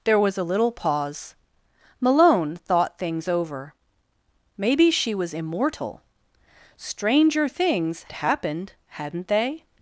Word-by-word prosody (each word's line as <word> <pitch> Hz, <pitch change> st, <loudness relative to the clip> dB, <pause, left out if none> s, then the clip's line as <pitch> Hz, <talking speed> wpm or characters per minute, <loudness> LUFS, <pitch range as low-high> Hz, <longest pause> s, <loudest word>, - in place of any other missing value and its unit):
There 215 Hz, -1 st, +4 dB
was 200 Hz, -1 st, +1 dB
a 185 Hz, -, -1 dB
little 205 Hz, +7 st, +1 dB
pause. 145 Hz, -9 st, -4 dB, 0.6 s
Malone 250 Hz, -, +5 dB
thought 175 Hz, -2 st, +1 dB
things 165 Hz, -2 st, -5 dB
over. 155 Hz, -5 st, -4 dB, 0.8 s
Maybe 275 Hz, +12 st, +4 dB
she 240 Hz, -9 st, +1 dB
was 180 Hz, -4 st, -4 dB
immortal. 165 Hz, -, -4 dB, 0.7 s
Stranger 300 Hz, +7 st, +2 dB
things 180 Hz, -, -1 dB
happened, 160 Hz, +4 st, -3 dB, 0.2 s
hadn't 165 Hz, +5 st, -9 dB
they? 245 Hz, +10 st, 0 dB
190 Hz, 110 wpm, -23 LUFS, 165-255 Hz, 0.8 s, Malone